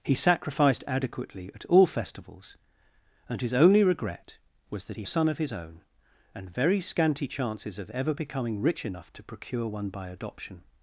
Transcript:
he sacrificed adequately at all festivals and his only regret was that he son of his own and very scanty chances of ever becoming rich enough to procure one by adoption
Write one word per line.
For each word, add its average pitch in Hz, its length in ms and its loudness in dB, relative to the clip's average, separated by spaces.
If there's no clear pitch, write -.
he 139 120 2
sacrificed 147 720 2
adequately 117 640 -4
at - 120 -16
all 185 200 8
festivals 95 720 -8
and 113 120 -4
his 120 120 -2
only 185 300 8
regret 170 540 -2
was 104 160 -8
that - 120 -8
he 104 100 -8
son 156 260 0
of 151 100 -2
his 156 140 -4
own 82 300 -10
and 92 160 -10
very 160 300 2
scanty 156 480 0
chances 110 500 -6
of 98 120 -8
ever 135 240 -2
becoming 120 480 -4
rich 165 220 0
enough 90 280 -8
to - 100 -16
procure 117 460 -6
one 104 220 -4
by 95 180 -8
adoption 92 560 -12